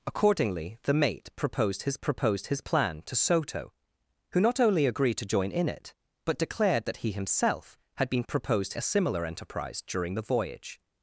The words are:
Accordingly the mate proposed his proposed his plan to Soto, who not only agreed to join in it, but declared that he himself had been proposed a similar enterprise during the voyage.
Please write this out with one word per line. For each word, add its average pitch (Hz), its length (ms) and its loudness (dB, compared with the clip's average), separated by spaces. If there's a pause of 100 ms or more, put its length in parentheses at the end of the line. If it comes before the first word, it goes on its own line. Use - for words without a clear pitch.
Accordingly 110 760 2
the 139 100 2
mate 143 420 0
proposed 113 480 0
his 135 160 -2
proposed 113 480 0
his 143 140 -2
plan 95 420 -2
to - 120 -10
Soto, - 580 0 (580)
who 175 100 2
not 233 180 4
only 196 280 4
agreed 123 320 2
to - 60 -6
join 98 260 2
in 165 180 0
it, - 260 -8 (300)
but - 140 -2
declared 165 460 0
that - 140 -4
he 113 140 -2
himself 101 680 -2 (180)
had 135 120 0
been 123 180 0
proposed 113 500 -2
a - 40 -4
similar 117 440 0
enterprise 71 580 -8
during 90 320 -2
the 110 80 -4
voyage. 98 580 -4 (220)